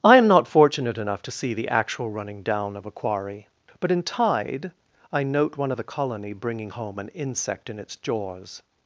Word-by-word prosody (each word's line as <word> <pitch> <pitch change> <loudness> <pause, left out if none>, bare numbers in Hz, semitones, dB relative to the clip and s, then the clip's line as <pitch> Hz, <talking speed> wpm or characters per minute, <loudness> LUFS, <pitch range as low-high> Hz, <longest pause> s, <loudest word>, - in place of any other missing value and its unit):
I 245 +5 +13
am 240 -3 +8
not 185 -4 +8
fortunate 145 -7 +5
enough 100 -2 -4
to - - -9
see 130 -4 -3
the 115 +1 -4
actual 115 +1 0
running 105 -1 -8
down 100 0 -2
of 100 +1 -11
a - - -9
quarry, 100 0 -4 0.3
but 180 - 0
in 175 -1 +3
tide 190 - -1 0.4
I 145 - +2
note 145 +2 0
one 140 -1 -1
of 130 - -1
the 115 - -6
colony 110 -8 -5
bringing 110 +1 -6
home 105 -1 -9
an 100 +1 -8
insect 135 -3 -4
in 105 - -10
its 100 - -11
jaws. 95 -4 -6
115 Hz, 205 wpm, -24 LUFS, 105-140 Hz, 0.4 s, I